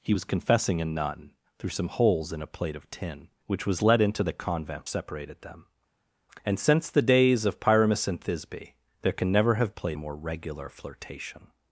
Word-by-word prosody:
He 105 Hz, -, 0 dB
was 95 Hz, -4 st, +1 dB
confessing 95 Hz, -1 st, +1 dB
a 80 Hz, -, -2 dB
nun 75 Hz, -2 st, -5 dB, 0.2 s
through -, -, -6 dB
some 85 Hz, -, -3 dB
holes 90 Hz, -10 st, +2 dB
in 80 Hz, -1 st, -7 dB
a 75 Hz, -, -8 dB
plate 80 Hz, -3 st, -6 dB
of 75 Hz, -, -15 dB
tin, -, -, -10 dB, 0.2 s
which -, -, -3 dB
was 95 Hz, -2 st, -1 dB
let 115 Hz, +1 st, +6 dB
into 105 Hz, -1 st, +2 dB
the 80 Hz, -, -3 dB
convent 85 Hz, -3 st, -6 dB
separated 75 Hz, -1 st, -7 dB
them; -, -, -17 dB, 0.8 s
and 100 Hz, -1 st, 0 dB
since 155 Hz, +6 st, +3 dB
the 145 Hz, -, +4 dB
days 130 Hz, -3 st, +5 dB
of 105 Hz, -, -1 dB
Pyramus 110 Hz, -1 st, +4 dB
and 90 Hz, -4 st, -3 dB
Thisbe, -, -, -8 dB, 0.3 s
there -, -, +1 dB
can 95 Hz, 0 st, -2 dB
never 110 Hz, +3 st, +4 dB
have 110 Hz, -3 st, -1 dB
plate 80 Hz, -7 st, -6 dB
a -, -, -7 dB
more 75 Hz, -1 st, -8 dB
regular 80 Hz, -2 st, -8 dB
flirtation. -, -, -13 dB
95 Hz, 195 wpm, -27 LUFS, 80-110 Hz, 0.8 s, let